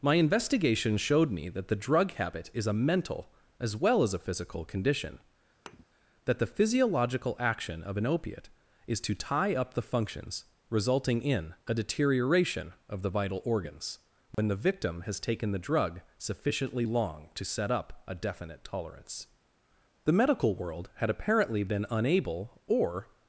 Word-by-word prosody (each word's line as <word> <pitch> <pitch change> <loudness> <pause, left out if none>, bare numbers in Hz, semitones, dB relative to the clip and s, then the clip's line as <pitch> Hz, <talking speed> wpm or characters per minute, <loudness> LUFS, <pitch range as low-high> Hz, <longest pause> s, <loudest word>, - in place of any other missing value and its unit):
My 145 +2 +6
investigation 165 - +4
showed 150 +8 +5
me 90 -4 -5
that 95 +2 -7
the 110 - +1
drug 155 - +3
habit 85 -1 -5
is 115 -3 -1
a 105 - +1
mental 160 - 0 0.3
as 115 -4 -2
well 105 - +5
as 105 -5 +3
a 90 - -5
physical 85 -2 -5
condition; 135 - -1 1.1
that - - +3
the - - -1
physiological 205 - +3
action 110 -9 -1
of 100 +3 -7
an 105 - 0
opiate 165 +5 -2 0.4
is 115 -4 -1
to 105 - -1
tie 145 - +1
up 130 0 -1
the 120 - -1
functions, 115 -2 -4 0.2
resulting 120 +2 +2
in 100 - -1
a 115 - +1
deterioration 130 - +2
of 105 -4 -7
the 100 - -1
vital 95 -1 -1
organs 95 -11 -3 0.3
when 110 0 0
the 100 +1 -1
victim 85 - 0
has 100 +1 -4
taken 110 -1 -2
the 95 -3 -4
drug 90 +2 +1 0.2
sufficiently 125 -3 -1
long 105 -10 -2
to - - -5
set - - -2
up - - -3
a - - -7
definite - - -7
tolerance. - - -8 0.7
The 160 +6 +5
medical 235 - +4
world 85 -1 -7
had 110 - 0
apparently 205 - +2
been 105 +2 -2
unable 115 - 0
or - - +1
115 Hz, 155 wpm, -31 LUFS, 95-140 Hz, 1.1 s, My